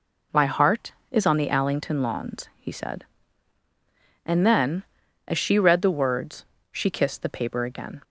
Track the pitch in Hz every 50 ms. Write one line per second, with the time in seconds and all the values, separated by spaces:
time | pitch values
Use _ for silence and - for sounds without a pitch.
0 | _ _ _ _ _ _ - 151 143 139 139 - 147 156 214 - - - _ _
1 | _ _ - 220 190 170 151 151 147 - - 135 135 139 143 147 - - 156 143
2 | 131 117 107 78 - - - - - - _ _ _ - - - - - - -
3 | - _ _ _ _ _ _ _ _ _ _ _ _ _ _ _ _ _ _ _
4 | _ _ _ _ _ - 170 175 180 220 226 160 127 135 160 190 - _ _ _
5 | _ _ _ _ _ - 165 - - - 202 208 190 180 170 180 190 196 165 143
6 | 139 127 123 123 143 151 - - - _ _ _ _ _ _ - - 190 - -
7 | 143 139 - - - 147 - - 120 117 - 123 120 127 135 - 123 - - 147
8 | - -